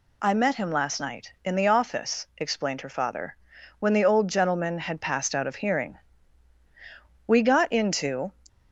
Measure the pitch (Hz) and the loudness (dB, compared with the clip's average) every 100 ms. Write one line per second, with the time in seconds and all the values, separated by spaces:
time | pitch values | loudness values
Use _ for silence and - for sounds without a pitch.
0 | _ _ 202 208 254 269 185 151 139 - | _ _ 0 2 2 0 -2 0 -2 -4
1 | 139 117 - _ 190 185 202 220 247 - | -8 -10 -16 _ -4 0 4 4 2 -6
2 | - - - - 151 - 143 135 139 - | -6 -10 -12 -10 -8 -4 -4 -6 -8 -4
3 | 123 - 87 - _ - - _ 208 208 | -4 -4 -10 -14 _ -20 -20 _ 0 4
4 | 190 214 196 202 180 180 170 170 160 160 | 4 4 2 2 2 0 -2 -4 -6 -6
5 | - 139 135 143 135 - 208 165 107 69 | -4 -4 -2 -2 -4 -4 -2 -2 -4 -12
6 | _ _ _ _ _ _ _ - - - | _ _ _ _ _ _ _ -20 -20 -20
7 | _ _ - 226 233 277 349 233 208 - | _ _ 2 4 6 4 4 0 0 0
8 | 139 131 180 _ - _ _ | -2 -4 -6 _ -20 _ _